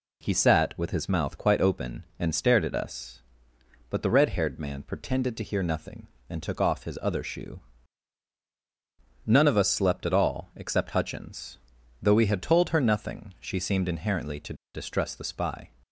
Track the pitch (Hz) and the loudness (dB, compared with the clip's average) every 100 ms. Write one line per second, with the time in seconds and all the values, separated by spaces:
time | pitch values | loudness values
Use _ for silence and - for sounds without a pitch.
0 | _ _ - 92 127 92 80 - 85 85 | _ _ -2 2 4 4 4 -2 -2 -2
1 | - 92 71 - 107 104 95 90 62 57 | 0 0 0 0 2 4 2 2 -6 -8
2 | - - 85 - 123 117 80 60 50 - | -14 -4 -2 0 2 2 2 -4 -6 -10
3 | - - _ _ _ _ _ _ - 101 | -16 -20 _ _ _ _ _ _ -8 -4
4 | 98 120 147 - 78 67 73 69 - - | 2 4 2 2 -2 -2 -6 -6 -8 -10
5 | - 131 127 113 107 101 87 78 - 90 | -2 -2 -2 -4 -4 -2 0 -2 -4 -16
6 | 90 _ - 82 - 92 92 78 - 71 | -18 _ -8 -6 -6 0 0 0 -4 -4
7 | 101 80 76 - 50 - - - _ _ | -2 -2 -6 -10 -10 -12 -16 -20 _ _
8 | _ _ _ _ _ _ _ _ _ _ | _ _ _ _ _ _ _ _ _ _
9 | _ _ 113 123 151 107 95 - 95 90 | _ _ 4 6 6 4 2 2 2 2
10 | 87 92 82 65 - - - 98 - 95 | 0 2 2 -2 -12 -14 -2 -2 0 -2
11 | 92 - - - - - _ _ _ _ | -2 -8 -12 -14 -16 -18 _ _ _ _
12 | 101 107 104 98 - 165 175 160 123 107 | 4 4 4 0 2 2 4 2 2 0
13 | - 98 98 - - 95 - 95 87 82 | -2 -10 -14 -16 -6 -6 0 0 0 -2
14 | 98 92 71 73 - 80 _ - - - | -2 -2 -4 -8 -8 -12 _ -12 -4 -4
15 | - - - - 85 - 78 _ _ | -4 -6 -10 -4 -4 -6 -14 _ _